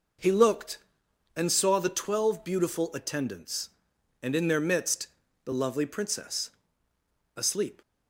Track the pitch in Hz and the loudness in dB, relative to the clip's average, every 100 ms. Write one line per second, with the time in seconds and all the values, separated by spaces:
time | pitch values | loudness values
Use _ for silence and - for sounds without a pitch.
0 | _ _ 180 196 226 - - - _ _ | _ _ 2 6 6 6 -8 -14 _ _
1 | _ _ _ - 170 - 190 196 180 - | _ _ _ -4 0 2 4 4 2 -4
2 | - 214 220 180 170 185 170 - 165 135 | -2 2 2 0 -4 0 0 0 -4 -4
3 | - 147 127 90 - - - _ _ _ | -6 -4 -4 -6 -8 -10 -10 _ _ _
4 | _ _ 127 151 170 156 160 175 - - | _ _ -4 0 2 0 2 0 0 -6
5 | - _ _ _ - 131 131 123 147 - | -6 _ _ _ -6 -2 -2 -2 -4 -4
6 | 208 - - - - _ _ _ _ _ | -6 -6 -6 -8 -8 _ _ _ _ _
7 | _ _ _ - - 190 175 - _ _ | _ _ _ -4 -4 -2 -4 -6 _ _